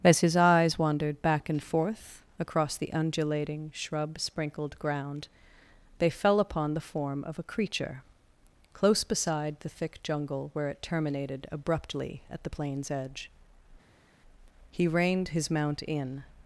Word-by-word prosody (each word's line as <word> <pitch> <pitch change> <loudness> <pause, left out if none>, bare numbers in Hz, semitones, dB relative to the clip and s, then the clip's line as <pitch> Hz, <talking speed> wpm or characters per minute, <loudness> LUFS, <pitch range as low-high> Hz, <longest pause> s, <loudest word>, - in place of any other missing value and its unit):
As 170 -2 +10
his 170 -1 +5
eyes 170 -2 +8
wandered 150 -2 +1
back 155 -3 +2
and 150 -2 0
forth 165 +9 -2 0.2
across 160 -3 0
the - - -5
undulating, 155 -1 -1
shrub 155 +2 -4
sprinkled 150 -3 -4
ground 145 0 -4 0.7
they 170 - +5
fell 205 +5 +4
upon 155 -7 +1
the 160 - -2
form 140 -2 -4
of 160 -2 -9
a 170 - -6
creature 180 - -3 0.7
close 205 +1 +5
beside 150 -8 -1
the 165 - -8
thick 160 0 -7
jungle 145 -3 -3
where 145 -2 -2
it - - -9
terminated 140 -5 -3
abruptly 155 +1 -4
at - - -11
the - - -5
plain's 140 -2 -5
edge. 135 -1 -6 1.4
He 175 -1 +2
reined 180 +2 +3
his 160 -1 -1
mount 150 -2 0
in 140 -3 -4
155 Hz, 140 wpm, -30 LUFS, 145-165 Hz, 1.4 s, As